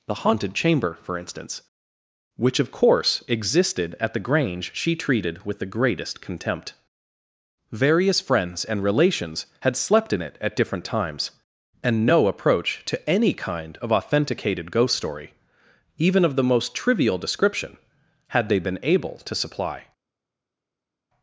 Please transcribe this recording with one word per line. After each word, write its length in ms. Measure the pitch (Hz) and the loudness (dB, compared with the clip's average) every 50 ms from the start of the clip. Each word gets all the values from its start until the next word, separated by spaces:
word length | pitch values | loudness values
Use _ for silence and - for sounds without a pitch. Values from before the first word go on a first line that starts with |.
| _ | _
The 160 | - 104 - - | -6 -6 0 2
haunted 300 | 208 226 208 - 92 - | 2 2 2 -2 -4 -4
chamber, 440 | - - 165 165 135 104 85 82 - | 0 2 2 2 2 2 -2 -4 -8
for 160 | - - 90 | -8 -6 -6
instance 460 | 87 90 - - 78 76 - - - _ _ _ _ _ _ _ _ _ _ _ _ _ _ _ | -6 -6 -10 -12 -14 -12 -12 -14 -14 _ _ _ _ _ _ _ _ _ _ _ _ _ _ _
which, 240 | - 113 127 - - | 0 0 2 2 2
of 100 | 135 - | -2 -2
course, 520 | - - - 240 147 82 - - - - - | 2 4 6 6 6 6 4 0 -2 -4 -2
existed 680 | - 120 113 107 101 123 170 185 - - - 87 82 87 - | -2 -2 -2 -2 0 2 2 2 2 0 -2 -4 -4 -2 -4
at 160 | 113 110 - | -4 -2 -2
the 40 | 113 | -4
Grange 520 | 92 113 139 160 139 98 90 90 90 - - | -2 0 0 2 2 0 -2 -4 -8 -8 -8
she 220 | - - 165 165 | -4 -2 -2 -2
treated 500 | 160 - - 135 110 92 87 82 95 - | 0 0 2 2 2 2 -2 -6 -6 -6
with 140 | 101 98 - | -8 -6 -6
the 60 | 101 | -6
greatest 560 | 95 98 110 131 127 95 78 78 - - - | -6 -2 0 0 0 0 -2 -6 -10 -12 -12
contempt. 520 | - - 92 82 - 117 92 80 - - - _ _ _ _ _ _ _ _ _ _ _ _ _ _ _ _ _ _ _ | -8 -8 -8 -4 -2 -4 -4 -4 -6 -14 -18 _ _ _ _ _ _ _ _ _ _ _ _ _ _ _ _ _ _ _
Various 480 | 117 107 127 143 160 170 190 196 180 - | -2 0 2 4 4 4 4 2 2 0
friends 460 | - - 135 107 90 90 87 - - | 0 2 2 2 2 -2 -6 -8 -6
and 160 | - 110 101 | -4 -4 0
relations 640 | 98 101 104 123 170 196 - - - 80 80 - - _ _ _ | 0 2 4 4 4 4 2 -2 -6 -6 -8 -10 -12 _ _ _
had 140 | - 135 127 | -2 -2 -2
slept 380 | - - - 208 220 220 - | -2 0 2 2 2 4 2
in 80 | - 87 | -2 -2
it 160 | 85 71 _ - | -2 -8 _ -4
at 140 | - 107 - | -6 -4 0
different 300 | - 113 - - 90 - | 0 -2 0 -2 -6 -6
times, 460 | - - 113 92 80 76 73 - - _ _ _ _ _ _ _ _ _ _ | -4 -4 -2 -2 -4 -4 -8 -8 -10 _ _ _ _ _ _ _ _ _ _
and 240 | - 123 117 110 110 | -2 0 2 2 4
no 220 | 131 165 165 117 98 | 4 6 6 4 4
approach 560 | 90 - - 151 113 87 87 - - - - | 0 2 2 2 2 2 0 -4 -6 -6 -6
to 240 | - - - - 147 | -6 -6 -4 -2 0
any 240 | 165 208 240 196 | 0 2 2 2
kind 440 | - - - - 90 85 80 80 - - | 0 0 -6 -6 -6 -6 -6 -10 -10 -10
of 120 | - 110 | 0 2
authenticated 800 | 113 98 - - 151 147 147 - 117 - - 110 95 87 80 85 | 2 2 2 2 0 0 2 0 -4 -2 -2 -2 -2 -2 -6 -2
ghost 240 | - 113 127 123 - | 2 2 2 2 0
story, 380 | - - 80 73 73 76 - _ _ _ _ _ _ _ _ _ _ _ _ _ | -4 -4 -6 -6 -8 -12 -16 _ _ _ _ _ _ _ _ _ _ _ _ _
even 260 | - 156 185 180 190 | 0 0 2 4 4
of 140 | 175 156 135 | 2 2 2
the 60 | 135 | 0
most 320 | 127 127 127 120 117 - - | 2 2 2 2 0 -2 -8
trivial 440 | - - 240 254 196 135 107 92 90 | -2 0 0 2 4 2 2 2 0
description, 580 | - - - - - 208 - - - - - _ _ _ _ _ _ _ _ _ _ _ | -4 -6 0 0 0 0 0 -2 -8 -10 -14 _ _ _ _ _ _ _ _ _ _ _
had 180 | - 123 113 107 | 0 0 2 2
they 80 | 107 98 | 0 0
been 220 | 85 92 92 - | 0 -2 -6 -4
able 340 | - 139 175 180 - - - - | 0 0 0 0 0 -4 -10 -12
to 160 | - - 107 | -10 -8 -6
supply. 520 | - - 95 - - 95 82 73 67 - _ _ _ _ _ _ _ _ _ _ _ _ _ _ _ _ _ _ _ _ _ _ _ _ _ _ _ | -6 -6 -6 -4 -6 -4 -4 -6 -8 -14 _ _ _ _ _ _ _ _ _ _ _ _ _ _ _ _ _ _ _ _ _ _ _ _ _ _ _